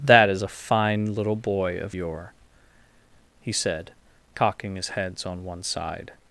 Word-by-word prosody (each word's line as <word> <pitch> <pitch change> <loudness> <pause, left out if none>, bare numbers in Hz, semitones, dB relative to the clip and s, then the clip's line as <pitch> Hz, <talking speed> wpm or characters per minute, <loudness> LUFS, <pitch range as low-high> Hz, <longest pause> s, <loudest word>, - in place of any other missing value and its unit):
'That 120 -6 +11
is 95 0 0
a 100 - -2
fine 105 +1 +1
little 105 +1 0
boy 95 -5 -1
of 100 -2 -7
your,' 85 -4 -7 1.1
he - - -6
said, - - -1 0.4
cocking 100 -2 0
his 95 0 -4
heads 90 -3 -4
on 90 0 -8
one 90 0 -10
side. - - -5
100 Hz, 150 wpm, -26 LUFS, 90-105 Hz, 1.1 s, That